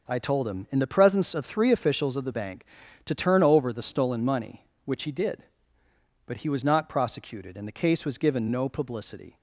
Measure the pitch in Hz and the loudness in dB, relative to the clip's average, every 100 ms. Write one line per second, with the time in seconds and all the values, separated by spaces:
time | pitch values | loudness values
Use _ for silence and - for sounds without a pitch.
0 | - 123 - 139 117 95 98 135 135 - | -4 -6 -2 -2 -2 -6 -4 -2 0 6
1 | 196 196 180 160 - - 247 240 156 139 | 6 6 -2 -4 -4 0 2 2 2 0
2 | 139 131 131 117 98 92 _ - - - | -2 -2 -4 -6 -8 -12 _ -20 -20 -18
3 | - 156 180 185 156 151 123 113 - - | -8 -2 4 6 8 6 4 -4 -4 0
4 | 127 117 123 135 101 - _ _ - 135 | 0 0 0 -2 -4 -16 _ _ -8 -6
5 | 151 139 202 - _ _ _ _ _ _ | -6 -4 -4 -4 _ _ _ _ _ _
6 | _ _ - 123 156 139 139 156 156 143 | _ _ -12 -8 -4 -2 2 2 2 -2
7 | 123 - - 107 92 92 104 - 170 165 | -2 -4 -12 -14 -12 -12 -12 -2 0 0
8 | 151 120 156 131 110 123 135 - 123 117 | -2 0 0 2 -2 -2 -2 -4 -6 -6
9 | - 104 90 _ | -10 -14 -16 _